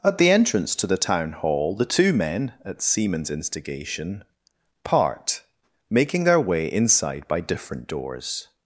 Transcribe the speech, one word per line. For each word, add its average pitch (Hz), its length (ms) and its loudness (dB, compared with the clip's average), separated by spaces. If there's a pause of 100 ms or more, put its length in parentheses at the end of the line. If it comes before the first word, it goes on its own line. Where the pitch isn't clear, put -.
At 190 140 2
the 175 140 6
entrance 202 460 4
to 104 100 -2
the 92 100 2
town 82 360 0
hall, 78 420 -2
the 117 100 0
two 190 260 2
men, 107 420 0 (120)
at - 160 -10
Seaman's 85 480 -2
instigation, 78 960 -8 (600)
part, - 600 0 (480)
making 143 320 2
their 175 160 6
way 85 320 0
inside 82 560 0
by 80 120 0
different 69 480 -6
doors. 65 600 -8 (180)